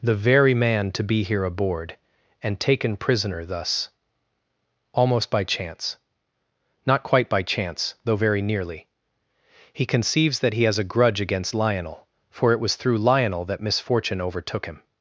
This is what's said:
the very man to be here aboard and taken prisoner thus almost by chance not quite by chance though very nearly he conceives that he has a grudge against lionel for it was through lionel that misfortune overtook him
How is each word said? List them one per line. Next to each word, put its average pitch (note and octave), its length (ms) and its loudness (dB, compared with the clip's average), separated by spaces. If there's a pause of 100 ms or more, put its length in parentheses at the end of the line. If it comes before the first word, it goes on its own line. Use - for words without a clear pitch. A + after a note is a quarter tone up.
the A#2 120 2
very B2+ 380 4
man A2+ 400 2
to - 100 -4
be G#2+ 200 0
here G2 200 0
aboard F2 520 -4 (460)
and G#2 180 -4
taken B2 380 0
prisoner G2 480 -2
thus E2+ 440 -6 (1040)
almost B2+ 360 2
by G#2 140 0
chance - 540 -8 (880)
not C3 180 2
quite C3 260 2
by G2 140 0
chance - 600 -6
though A2+ 120 2
very G#2 260 0
nearly F#2+ 460 -6 (840)
he - 140 -2
conceives C#3+ 540 2
that A#2 140 0
he A#2 100 2
has G#2+ 160 2
a G#2+ 40 -2
grudge G#2+ 380 2
against F#2+ 340 -2
lionel G2 540 -4 (240)
for A#2 220 2
it A2+ 60 2
was A2+ 160 -2
through B2 240 0
lionel G#2+ 460 2
that F#2+ 160 -4
misfortune G#2+ 600 -2
overtook F2+ 460 -6
him D#2+ 180 -14 (180)